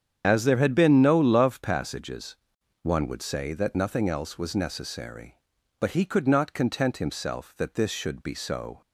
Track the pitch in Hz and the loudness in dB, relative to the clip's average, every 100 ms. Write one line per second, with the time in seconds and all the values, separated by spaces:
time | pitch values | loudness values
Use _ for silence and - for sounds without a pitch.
0 | _ _ 95 110 123 127 139 127 165 139 | _ _ 2 2 4 2 2 4 6 8
1 | 135 165 135 113 131 - - 80 - 60 | 8 6 4 4 4 0 -4 -4 -4 -10
2 | 62 62 - - _ _ _ _ 80 82 | -10 -12 -14 -20 _ _ _ _ -2 0
3 | 65 64 - 71 69 80 101 92 98 131 | -2 -6 -6 -6 -6 -4 -2 0 -2 -2
4 | 101 76 80 - 85 104 80 - 69 - | -2 -2 -6 -8 -4 -2 -4 -6 -12 -12
5 | 58 58 57 _ _ _ _ _ 110 160 | -12 -14 -18 _ _ _ _ _ -2 -2
6 | 196 202 131 139 151 - 123 - 131 - | -2 0 2 2 0 -2 -2 0 -2 -2
7 | 76 - 71 62 - _ 78 - 107 - | -6 -4 -6 -8 -12 _ -6 -2 -2 -2
8 | - 65 73 65 - 62 58 60 _ | -6 -6 -10 -10 -6 -6 -8 -14 _